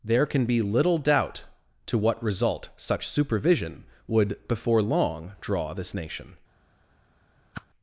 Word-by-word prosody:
There 115 +6 +3
can 135 -4 0
be 120 -1 +2
little 120 - +3
doubt 150 -1 +1 0.4
to - - -2
what 115 +1 +1
result 105 -4 -1
such - - -1
supervision 145 - +1 0.2
would 105 -3 0
before 115 -1 +2
long 85 -3 -1
draw - - -3
this - - -2
nation. 80 - -8
115 Hz, 125 wpm, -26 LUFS, 105-135 Hz, 0.4 s, There